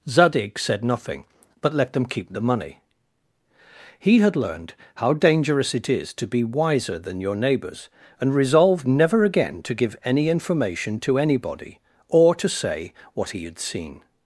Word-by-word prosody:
Zadig 145 -8 +3
said - - -2
nothing, 120 0 -4 0.4
but 150 - 0
let 135 -4 -1
them 130 -2 0
keep - - -8
the 105 - -8
money. 120 0 -3 1.2
He 220 +5 +5
had 205 -3 +3
learned 85 - -5 0.2
how 145 - +1
dangerous 150 -4 +2
it 120 - -4
is - - -2
to - - -5
be 120 -1 -1
wiser 140 - -1
than 90 +3 -9
your 100 +1 -3
neighbours, 130 +4 -3 0.3
and 135 +2 0
resolved 160 +4 +4
never 165 - +4
again 205 -2 0
to 125 - -5
give 120 -1 -2
any 140 +5 +1
information 140 - -2
to 135 +1 +1
anybody, 140 -3 -2 0.3
or 165 +1 +7
to 195 +3 -2
say - - -4 0.2
what - - -5
he 85 - -9
had 85 -1 -15
seen. 70 -4 -8
135 Hz, 165 wpm, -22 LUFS, 120-160 Hz, 1.2 s, or